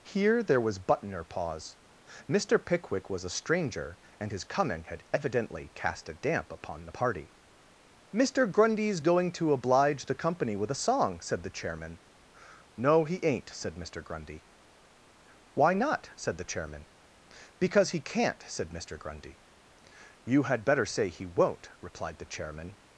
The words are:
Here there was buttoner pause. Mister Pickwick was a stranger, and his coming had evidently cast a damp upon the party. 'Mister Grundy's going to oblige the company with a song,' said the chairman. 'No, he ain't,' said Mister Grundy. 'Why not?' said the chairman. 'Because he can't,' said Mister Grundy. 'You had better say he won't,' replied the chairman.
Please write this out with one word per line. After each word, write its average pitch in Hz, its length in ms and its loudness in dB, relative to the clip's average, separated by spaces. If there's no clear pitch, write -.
Here 214 380 4
there 147 200 6
was 110 180 0
buttoner 95 440 0
pause. 82 540 -6
Mister 202 300 2
Pickwick - 500 -2
was 90 160 -6
a 90 140 -6
stranger, 92 640 -2
and 104 140 -6
his 98 140 -6
coming 98 400 -2
had 85 180 -12
evidently 117 640 -2
cast - 340 -4
a 78 60 -10
damp 120 380 -2
upon 80 320 -12
the 80 80 -14
party. 110 440 -4
'Mister 254 340 2
Grundy's 214 540 4
going 175 360 4
to 160 180 2
oblige 131 540 4
the - 100 -2
company 165 400 -2
with 196 160 -2
a - 120 -4
song,' 127 360 2
said 92 240 -4
the 92 100 -8
chairman. 82 460 -8
'No, 151 280 4
he 175 200 -4
ain't,' 127 260 0
said 87 280 -8
Mister 82 240 -10
Grundy. 78 460 -12
'Why 156 200 6
not?' 254 420 0
said 90 220 -4
the 90 120 -10
chairman. 76 380 -8
'Because 185 300 4
he 175 100 -4
can't,' - 480 -2
said 85 240 -6
Mister 82 260 -10
Grundy. 76 400 -12
'You 135 160 6
had 120 220 0
better 139 220 4
say 107 220 0
he 90 160 -8
won't,' 95 460 0
replied 82 380 -10
the - 80 -12
chairman. 80 500 -10